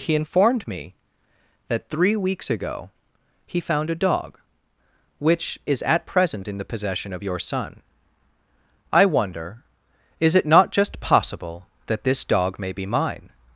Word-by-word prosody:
He 160 - 0
informed 190 +8 +2
me 90 0 -9 0.7
that 115 +4 -4
three 180 +7 +3
weeks 190 -5 -2
ago 115 -6 -4 0.6
he 175 - -3
found 155 -2 -2
a 165 - -5
dog, 190 -1 -1 0.8
which 165 +3 +1
is 140 -4 0
at 165 - +1
present 165 - 0
in 100 -1 -6
the 100 - -6
possession 100 -3 -5
of 90 - -8
your 95 -2 -3
son. - - -4 1.1
I - - +8
wonder 95 - -2 0.6
is 160 0 +4
it 185 -4 +4
not 165 +5 +7
just 200 0 0
possible 85 +1 0 0.2
that 110 -1 -3
this 130 0 +2
dog 95 +1 +1
may 95 -2 -5
be 95 +1 -7
mine?" - - -2
140 Hz, 150 wpm, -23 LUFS, -, 1.1 s, I